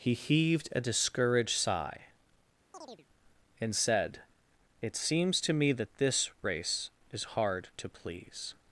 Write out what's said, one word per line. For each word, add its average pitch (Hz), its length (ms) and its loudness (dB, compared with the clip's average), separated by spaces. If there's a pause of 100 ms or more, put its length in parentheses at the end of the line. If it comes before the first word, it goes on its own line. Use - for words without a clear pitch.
He 123 140 2
heaved 160 560 2
a 127 100 0
discouraged 120 720 2
sigh, - 520 -2 (1500)
and 110 160 -2
said, 101 440 2 (600)
"It 110 160 -4
seems 175 460 0
to - 100 0
me 147 200 4
that 120 260 -4
this - 320 0 (100)
race - 500 -4 (220)
is - 240 -8
hard 98 400 0
to - 120 -10
please." - 680 -12 (180)